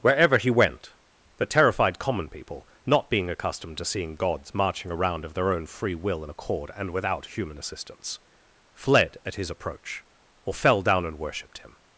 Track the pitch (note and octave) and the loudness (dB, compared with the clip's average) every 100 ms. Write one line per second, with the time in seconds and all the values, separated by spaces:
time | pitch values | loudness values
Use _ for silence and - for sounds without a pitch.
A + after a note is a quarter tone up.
0 | A#2+ C#3 E3 B2+ A#2+ A#2 F#2 B1+ - _ | 4 6 6 6 4 4 4 2 -18 _
1 | _ _ _ _ - D3+ C#3 G#2+ G#2 F2+ | _ _ _ _ 2 6 6 6 2 2
2 | - A2+ D#2+ D2+ - C#2+ - _ - C#3 | -2 -2 -4 -12 -12 -14 -14 _ 2 2
3 | - A2 F2 E2 F#2 D#2 E2+ D2+ E2+ G#2 | 4 0 0 -4 -4 -6 -10 -8 -6 -4
4 | E2 D#2 F#2 D2+ - G2 F#2+ - F#2 E2+ | -6 -2 -2 -2 -4 0 0 0 -6 -2
5 | F2+ E2 D#2+ F2 F#2 F2+ D#2 - G#2+ E2+ | -2 -2 -6 -2 0 0 -4 -6 -6 -2
6 | G2 E2 D2+ - - F2+ D2 G2+ G2 F2+ | -2 -4 -6 -10 -6 -6 -6 -8 -6 -4
7 | F#2+ F2+ - - E2+ D2 - - - - | -2 -4 -6 -8 -8 -8 -12 -12 -16 -14
8 | - - _ _ _ _ _ - - C3 | -14 -14 _ _ _ _ _ -8 2 4
9 | E2 - G2 G#2 E2+ D#2+ F2 D2+ - - | 2 -4 -10 -8 -8 -8 -10 -10 -12 -14
10 | _ _ _ _ - - C#3+ G#2+ F#2+ F#2 | _ _ _ _ -10 2 4 4 4 2
11 | E2+ D2+ D2+ - - - - _ _ | 0 -6 -8 -8 -14 -20 -20 _ _